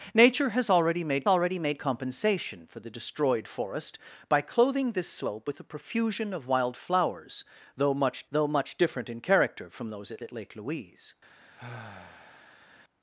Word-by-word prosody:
Nature 250 +4 +8
has 250 0 +1
already 175 -2 +4
made 140 -3 -1
already 180 -1 +3
made 150 -3 -2
compensation 130 - -1
for 115 - -14
the 115 +1 -13
destroyed 120 +1 -1
forest - - -4 0.3
by 150 - +6
clothing 250 - +2
this 185 -4 0
slope 110 +6 -2
with 145 - -5
a - - -17
profusion 220 +6 -3
of 155 -9 -7
wild 130 -2 +1
flowers, 180 +2 -1 0.3
though 140 +1 +3
much 135 -2 -1
though 150 0 +2
much 145 -2 -2
different 130 -8 0
in 115 0 -8
character 195 +9 +2
from 115 - -9
those 105 +1 -9
at 110 - -11
at 115 - -10
Lake 115 -4 -11
Louise. 110 - -8
150 Hz, 155 wpm, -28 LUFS, 125-185 Hz, 0.3 s, Nature